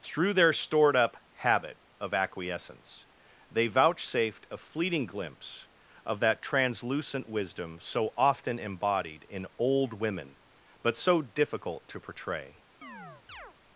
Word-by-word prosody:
Through 180 +7 0
their 170 -4 +8
stored 150 -1 +4
up 120 -2 +4 0.2
habit - - +1 0.2
of - - -6
acquiescence, 90 -2 -4 0.4
they 115 - +2
vouchsafed 130 - +2
a - - -9
fleeting 165 -3 -2
glimpse 95 - -10 0.4
of 110 -2 -3
that 110 0 +3
translucent 130 0 -1
wisdom 90 -6 -6
so 110 - -2
often 140 -3 +2
embodied 95 -6 -3
in 95 -1 -8
old 135 0 +2
women, 95 -11 -5 0.4
but 120 - +1
so 175 -3 +4
difficult 150 +2 -3
to - - -11
portray. - - -9
120 Hz, 120 wpm, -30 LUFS, 100-145 Hz, 0.4 s, their